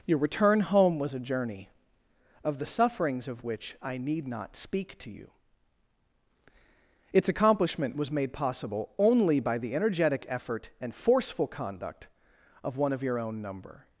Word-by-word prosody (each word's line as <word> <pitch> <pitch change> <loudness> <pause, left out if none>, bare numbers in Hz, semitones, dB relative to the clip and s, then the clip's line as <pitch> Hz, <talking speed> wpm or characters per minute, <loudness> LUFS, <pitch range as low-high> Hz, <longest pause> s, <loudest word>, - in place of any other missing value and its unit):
Your 165 -3 +3
return 205 +9 +4
home 190 -4 +5
was 140 0 -3
a 130 - -5
journey, 120 -7 -5 0.7
of 150 -2 -2
the 145 - -5
sufferings 170 - +1
of 120 -2 -9
which 115 -2 -7
I 130 -1 -6
need 145 +3 -4
not 115 -6 -8
speak 195 -1 -6
to - - -14
you. - - -16 1.8
Its 190 0 +5
accomplishment 205 -5 +3
was 150 -1 -3
made 140 -3 -2
possible 125 -7 -4
only 205 - +5
by 115 -2 -1
the 120 -1 -5
energetic 170 -10 +1
effort 125 -3 -6
and 120 -2 -8
forceful 250 +1 +2
conduct 100 -10 -9 0.6
of 130 - -6
one 145 -1 +1
of 135 0 -5
your 125 -2 -1
own 110 -1 -6
number. 95 -2 -12
140 Hz, 155 wpm, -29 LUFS, 120-180 Hz, 1.8 s, home